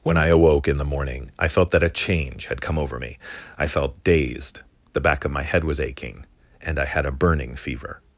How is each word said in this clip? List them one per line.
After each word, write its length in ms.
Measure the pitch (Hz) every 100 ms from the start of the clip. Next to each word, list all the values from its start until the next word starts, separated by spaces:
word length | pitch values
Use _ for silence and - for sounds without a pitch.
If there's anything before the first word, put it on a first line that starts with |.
When 140 | 85 82
I 100 | 80
awoke 400 | 82 82 73 76
in 100 | 71
the 60 |
morning 460 | 73 71 67 64 64 -
I 100 | 85
felt 220 | - 87
that 120 | 85
a 60 | 85
change 580 | - - 87 69 - -
had 120 | 67
come 200 | - 80
over 180 | 71 62
me. 220 | 62 - - - - -
I 80 | 76
felt 360 | 80 69 -
dazed, 580 | - 82 65 60 - - - _ _
the 80 | -
back 240 | 76 69
of 80 | 76
my 100 | 69
head 220 | 71 87
was 160 | 80 76
aching, 440 | 67 67 62 50 - _ _ _
and 160 | 82 73
I 60 |
had 200 | 69 78
a 60 | 69
burning 460 | 67 87 76 60 62
fever. 440 | - 60 - - _